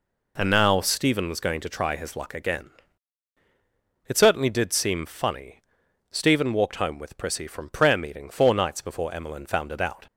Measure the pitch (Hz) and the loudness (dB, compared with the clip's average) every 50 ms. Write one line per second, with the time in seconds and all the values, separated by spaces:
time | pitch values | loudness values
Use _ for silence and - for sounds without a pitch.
0 | _ _ _ _ _ _ _ - 101 95 98 107 107 101 98 95 - - - - | _ _ _ _ _ _ _ -2 2 4 6 6 6 6 4 4 2 0 -2 0
1 | - 135 120 104 90 85 80 - - 92 82 80 - 85 - - 95 78 76 76 | 0 0 0 0 -2 -4 -6 -4 -4 -4 -4 -4 -6 -8 -4 -4 -2 -2 -2 -4
2 | 82 78 - 76 67 - - 82 - 92 87 69 - - _ - _ _ _ _ | -8 -10 -10 -10 -12 -10 -12 -6 -4 -4 -4 -4 -8 -16 _ -20 _ _ _ _
3 | _ _ _ _ _ _ _ _ _ _ _ _ _ _ _ _ _ _ _ _ | _ _ _ _ _ _ _ _ _ _ _ _ _ _ _ _ _ _ _ _
4 | _ - 131 - 214 220 196 - 135 127 104 117 117 92 - - - 107 92 85 | _ -4 4 6 6 6 6 4 0 0 2 0 0 0 0 -2 0 0 -2 -2
5 | 80 - - - - 117 76 65 67 62 - _ _ _ _ _ _ _ _ _ | -4 -8 -6 -4 -2 -2 -2 -4 -12 -18 -20 _ _ _ _ _ _ _ _ _
6 | _ _ - - - 160 156 143 143 127 113 107 104 - - - 98 82 73 71 | _ _ -10 0 2 4 4 4 2 0 2 0 0 0 0 -4 -4 -4 -4 -8
7 | 73 - - - - 87 - - 78 76 - - 80 - - - 151 151 120 92 | -12 -16 -10 -8 -6 -6 -6 -6 -8 -10 -10 -12 -12 -12 0 4 4 4 4 2
8 | 82 73 71 71 71 71 - - 139 127 110 101 95 80 - - - - - - | -2 -8 -10 -14 -16 -16 0 4 4 4 6 4 0 0 -2 -8 -12 -10 -6 -6
9 | 85 78 - 85 82 78 76 73 71 - - 85 76 73 76 78 92 80 - - | -6 -6 -6 -8 -10 -10 -10 -12 -8 -4 -4 -4 -4 -4 -4 -4 -4 -4 -4 -10
10 | - _ _ | -20 _ _